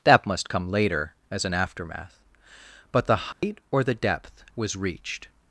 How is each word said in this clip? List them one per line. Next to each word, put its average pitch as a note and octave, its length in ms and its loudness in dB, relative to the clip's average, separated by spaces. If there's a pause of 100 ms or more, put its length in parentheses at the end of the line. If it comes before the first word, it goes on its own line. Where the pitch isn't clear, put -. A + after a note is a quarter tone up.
That C3+ 220 8
must F#2+ 240 -4
come F2+ 220 -4
later F2 420 0 (160)
as G2+ 160 -6
an F#2 80 -2
aftermath. F2 640 -6 (760)
But B2 140 2
the G#2+ 240 0
height - 300 -6 (100)
or C3+ 140 2
the B2+ 100 0
depth - 500 -4 (120)
was A2 200 -4
reached. - 520 -8 (240)